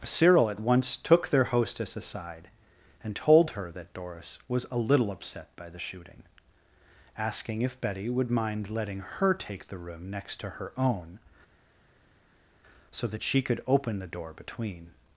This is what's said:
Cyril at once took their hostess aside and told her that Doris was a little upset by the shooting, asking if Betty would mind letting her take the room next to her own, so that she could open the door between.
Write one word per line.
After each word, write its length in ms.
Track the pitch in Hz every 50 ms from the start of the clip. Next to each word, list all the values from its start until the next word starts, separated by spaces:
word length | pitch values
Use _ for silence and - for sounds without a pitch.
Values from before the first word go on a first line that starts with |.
| 120
Cyril 460 | - - - 165 175 185 160 120 107
at 100 | 104 98
once 380 | 110 120 123 127 127 - -
took 300 | - - - 165 170 -
their 160 | - - 135 123
hostess 520 | - - 120 117 - - - 107 - -
aside 540 | 104 - - - 98 85 85 82 82 87 - _ _ _ _ _ _ _ - - _ -
and 120 | 110 101
told 360 | - - - 156 165 170 -
her 200 | - 104 92 87
that 220 | 82 90 85 - _
Doris 460 | 95 90 90 85 82 - - - - -
was 180 | - 123 123 - -
a 60 | 127
little 340 | 123 113 110 139 135 117 101
upset 440 | 98 90 - - - 85 80 _ _
by 140 | - 87 85
the 100 | 85 87
shooting, 440 | - - - 90 85 - - - - - _ - _ _ _ _ _ _ _ _ _ _ - - - - _
asking 440 | - 110 110 - - - - 110 110
if 180 | 120 131 - -
Betty 300 | - 107 95 95 98 117
would 220 | 123 127 131 113
mind 380 | 120 120 110 107 107 107 101 98
letting 300 | 110 113 107 101 98 98
her 340 | 95 - - - 196 190 180
take 360 | 185 - - 101 87 - -
the 80 | 98
room 320 | 90 87 85 85 82 90 95
next 280 | 101 101 - - -
to 140 | - - 98
her 220 | - - 98 - -
own, 420 | - 131 131 113 90 82 82 87 110 _ - _ - - _ _ _ _ _ _ _ _ _ _ _ _ _ _ _ _ _ _ _ _ _ _ _ _ - - - _ _
so 160 | - - - 104
that 140 | 104 107
she 200 | - - - 139
could 200 | 127 - 120 - -
open 320 | - 135 135 - 123 107 98
the 100 | 92 85
door 240 | - 90 82 80
between. 600 | 80 - - - - - 113 104 92 85 85 82 80 _ _ _ _